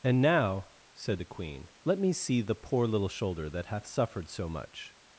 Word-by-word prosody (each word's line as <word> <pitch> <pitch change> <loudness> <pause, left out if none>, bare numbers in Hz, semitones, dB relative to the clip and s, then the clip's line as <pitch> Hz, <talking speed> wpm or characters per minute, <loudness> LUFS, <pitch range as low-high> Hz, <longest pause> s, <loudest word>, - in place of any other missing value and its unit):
"And 130 0 +6
now," 130 - +5 0.3
said - - -2
the - - -7
Queen, 70 -6 -10
"let 185 +4 +3
me 190 -2 +4
see 125 -5 +2
the 110 +1 -1
poor 120 -3 +1
little 105 -3 +2
shoulder 85 -8 -3
that 90 +3 -5
hath 105 -1 -5
suffered - - -1
so - - -5
much." 80 -5 -9
105 Hz, 195 wpm, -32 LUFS, 90-130 Hz, 0.3 s, And